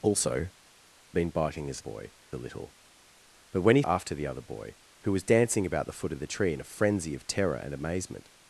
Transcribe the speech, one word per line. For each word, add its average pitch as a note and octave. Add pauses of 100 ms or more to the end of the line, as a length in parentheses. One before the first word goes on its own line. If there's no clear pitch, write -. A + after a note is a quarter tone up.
Also, E2+ (640)
Been E2+
biting D#2
his C2+
boy G#1+ (220)
a C2
little. - (760)
But F#2+
when A2+
he C#3+
after F2
the C#2+
other C2
boy, G#1+ (280)
who G2+
was F#2+
dancing A2+
about D#2
the -
foot D2+
of C#2+
the D2
tree F#2
in C2+
a -
frenzy F#2+
of C2
terror F#2
and C#2
amazement. D#2 (180)